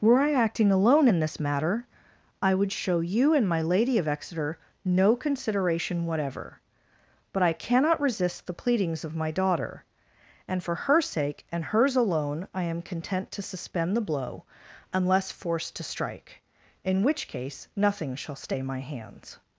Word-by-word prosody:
Were 235 +4 +7
I 295 +2 +3
acting 225 -5 +3
alone 245 +10 +6
in 195 -9 +5
this 155 0 -2
matter, 155 +10 0 0.6
I 190 0 +4
would 195 +1 +1
show 180 -3 0
you 230 - +3
and 270 -8 +4
my 165 -3 +1
lady 210 +10 +2
of 155 - 0
Exeter 150 +1 -3 0.3
no 190 +4 +5
consideration 195 - -1
whatever; 155 -5 -5 0.7
but 195 - 0
I 175 -2 +5
cannot 255 - +2
resist 210 -11 -1
the 180 - -6
pleadings 195 -11 0
of 160 +1 -6
my 160 0 -1
daughter; 185 +1 -1 0.6
and 185 -1 -2
for 170 - -1
her 285 - +4
sake 145 - -3
and 170 -1 -3
hers 255 +4 +3
alone 160 -6 0
I 185 -1 -2
am 170 0 -3
content 185 +2 -5
to 200 - -5
suspend 180 -1 -3
the 230 -4 0
blow, 140 -5 -4 0.5
unless 185 +1 +2
forced 170 -2 -4
to - - -6
strike; - - -7 0.4
in 190 +1 +1
which 300 +3 +1
case, 135 +2 -8
nothing 200 -10 0
shall 145 +1 -7
stay 135 - -5
my 135 0 -4
hands." 130 -5 -11
185 Hz, 165 wpm, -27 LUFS, 160-220 Hz, 0.7 s, Were